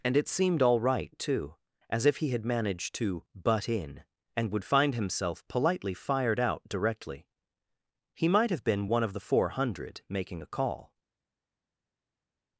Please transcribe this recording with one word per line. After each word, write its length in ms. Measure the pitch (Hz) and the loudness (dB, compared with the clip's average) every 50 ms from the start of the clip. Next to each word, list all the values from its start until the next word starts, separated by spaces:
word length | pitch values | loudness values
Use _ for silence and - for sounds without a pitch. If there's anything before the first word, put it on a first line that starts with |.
| - | 0
And 140 | 127 127 | 2 2
it 100 | 143 143 | 2 2
seemed 340 | - - - 190 185 175 147 | 0 0 0 2 2 4 4
all 180 | 131 123 123 117 | 4 4 4 4
right, 380 | 110 131 131 104 78 - - - | 2 2 0 0 -2 -6 -10 -8
too 360 | - - 135 110 76 71 - _ _ _ _ _ _ _ | -4 -2 -2 -2 -2 -6 -10 _ _ _ _ _ _ _
as 160 | - 117 113 | -2 4 4
if 120 | 143 139 | 4 4
he 120 | - 160 139 | 4 -2 -2
had 160 | 123 117 107 | -2 -2 0
managed 480 | 117 120 117 110 104 92 87 - - - | 0 0 0 0 0 -2 -2 -6 -10 -4
to 300 | - 117 101 90 82 - _ _ | -2 -2 -2 -2 -4 -6 _ _
"butt 320 | 92 - 120 110 104 - | -2 0 2 2 2 0
in," 360 | - 117 104 80 71 71 71 - _ _ _ _ _ _ | -2 -2 -2 -4 -6 -12 -16 -18 _ _ _ _ _ _
and 160 | 117 117 104 98 | -2 -2 0 -2
would 120 | 107 101 | -2 0
find 300 | - 143 139 143 147 123 | 2 2 2 4 2 0
himself 520 | 120 104 92 - - 98 87 85 - _ | -2 -2 -4 -2 -2 -4 -4 -4 -6 _
politely 460 | _ - 123 131 165 185 - - 98 92 | _ -2 0 0 0 0 0 -4 -6 -6
fired 460 | - - - 139 135 131 117 107 120 | -6 -4 -4 -2 0 2 0 2 2
out 220 | 123 110 80 - _ - | 0 0 -2 -4 _ -6
directly. 580 | - 92 95 113 110 _ - - 69 71 - _ _ _ _ _ _ _ _ _ _ _ _ _ _ _ _ _ _ | -4 -2 0 -2 -2 _ -10 -12 -12 -12 -14 _ _ _ _ _ _ _ _ _ _ _ _ _ _ _ _ _ _
He 140 | - 160 170 | -2 0 2
might 220 | 185 208 233 226 | 4 2 2 0
have 120 | 196 123 _ | -2 -2 _
been 260 | 117 104 101 101 | 0 0 2 0
one 160 | 98 113 117 117 | 0 2 0 0
of 100 | 101 95 | -2 -4
the 60 | 98 | -8
Four 300 | - - 139 120 95 85 | -2 2 2 2 4 2
Hundred 520 | 87 127 135 127 95 - 69 - - - _ _ | 0 -2 -2 -2 -2 -6 -8 -12 -12 -16 _ _
making 340 | 98 98 92 - 90 82 | -6 -6 -6 -6 -8 -10
a 60 | 78 | -10
call. 480 | _ - - 135 120 73 - - _ _ _ _ _ _ _ _ _ _ _ _ _ _ _ _ _ _ _ _ _ _ _ _ _ _ _ _ _ _ _ _ _ _ | _ -4 -4 -2 -2 -4 -6 -12 _ _ _ _ _ _ _ _ _ _ _ _ _ _ _ _ _ _ _ _ _ _ _ _ _ _ _ _ _ _ _ _ _ _